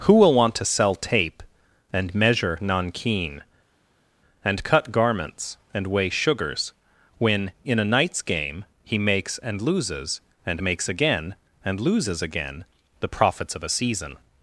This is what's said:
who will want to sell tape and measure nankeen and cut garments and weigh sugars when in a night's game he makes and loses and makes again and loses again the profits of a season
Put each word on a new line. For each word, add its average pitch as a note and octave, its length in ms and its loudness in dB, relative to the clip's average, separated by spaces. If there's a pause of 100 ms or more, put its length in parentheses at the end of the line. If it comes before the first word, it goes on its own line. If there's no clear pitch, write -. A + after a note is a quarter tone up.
who G3+ 100 8
will G3 180 8
want A#2 220 4
to A2+ 100 -6
sell G2+ 300 2
tape - 480 -2 (500)
and F#2 220 -2
measure G#2 440 2
nankeen F2+ 840 -4 (1040)
and - 180 0
cut - 280 2
garments A2+ 680 -2 (160)
and G2 140 -2
weigh F#2+ 240 0
sugars - 640 -2 (420)
when G2+ 360 0 (120)
in A#2+ 140 0
a G#2+ 60 0
night's C3 360 0
game D#2+ 460 -6 (160)
he A2 160 -2
makes G2+ 400 0
and G#2 240 -6
loses G#2+ 580 -4 (240)
and F2 180 -4
makes F#2 280 -2
again F#2+ 480 -2 (280)
and F#2+ 140 -2
loses A#2+ 440 -2
again D#2 420 -6 (340)
the - 100 -4
profits - 460 0
of D#2 80 -8
a E2 60 -6
season F2+ 480 -4 (260)